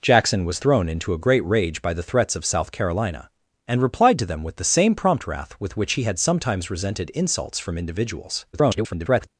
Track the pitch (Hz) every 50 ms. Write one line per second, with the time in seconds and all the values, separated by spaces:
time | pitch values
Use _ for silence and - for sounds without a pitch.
0 | - - 123 113 - - - 98 90 85 87 - - 139 143 117 90 80 80 80
1 | - - 87 80 - 123 131 123 76 87 107 113 92 82 78 - - 90 85 85
2 | 85 - - 123 107 - - 87 80 - - 85 76 - - - 104 90 85 98
3 | 113 95 76 60 - - _ _ _ _ _ _ _ - 123 123 127 123 - -
4 | 226 254 240 131 110 85 82 78 78 82 - - 90 - - 165 190 226 214 -
5 | - 190 170 127 - 85 76 69 - - - _ 101 95 - 107 101 - - 143
6 | 120 110 95 - - - 175 170 - 127 104 92 87 - 98 82 101 98 98 -
7 | 90 76 - 151 185 170 - - 69 - - - - - 85 82 87 82 82 101
8 | 113 117 107 - - - - - - _ - - 147 131 95 98 - - 95 82
9 | 82 - 131 113 - - _